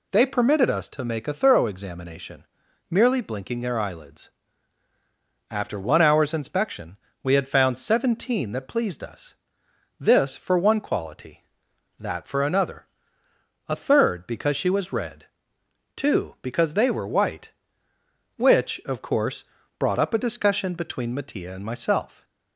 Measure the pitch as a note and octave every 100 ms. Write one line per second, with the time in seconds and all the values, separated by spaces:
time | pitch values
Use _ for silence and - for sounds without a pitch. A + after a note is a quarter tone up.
0 | _ G3 C4 B3+ A#3+ D4+ A3 G2+ - -
1 | A#2+ A2+ B2+ C#3 C4+ A3+ A#2 F#2 G2 E2+
2 | E2+ D#2+ - D2+ _ _ _ _ _ F3
3 | B3 C4 A3 G#3+ F2+ A#2+ B2 A#2+ G#2 E2+
4 | D2 - - _ _ _ _ _ _ _
5 | _ _ _ _ _ G#2+ G#2 G#2 G2 D#3
6 | D#3 D#3 D3+ D#3 C#3 F#3 G#3+ - E2 G2
7 | _ _ C3+ C#3 C3 C#3 C3 A#2+ - A3+
8 | B3 A3+ - A3+ A2 A#2 - A#3 A3+ D#3+
9 | - - - _ _ _ _ _ _ _
10 | C#3 A#3+ C3+ - - F3+ G3 A3 - G2+
11 | D#2+ D#2 E2 D2+ _ _ _ _ _ _
12 | G#2+ F2 - C#3 C#3+ F#3 F3 D#2+ _ _
13 | _ _ _ _ _ _ - D3+ - C#4+
14 | D3 F2 - A#2 D3 C#3+ F3+ G3 F3+ A#2
15 | E2 D2+ - _ _ _ _ _ _ -
16 | C#4+ A3 D#2+ - C3 - D#3+ E3 B3+ C#3
17 | G2+ D3+ F3 E2 - _ _ _ _ _
18 | _ _ _ - B3+ D3+ - - - C3
19 | - A2+ A2+ - - _ _ _ B2 G2+
20 | D3+ A3 A#3+ - G3+ G3 F#3 F3 E3+ -
21 | A#2+ B2+ C#3 G2 F2 F#2+ G#2 A#2+ - F3
22 | - - _ _ _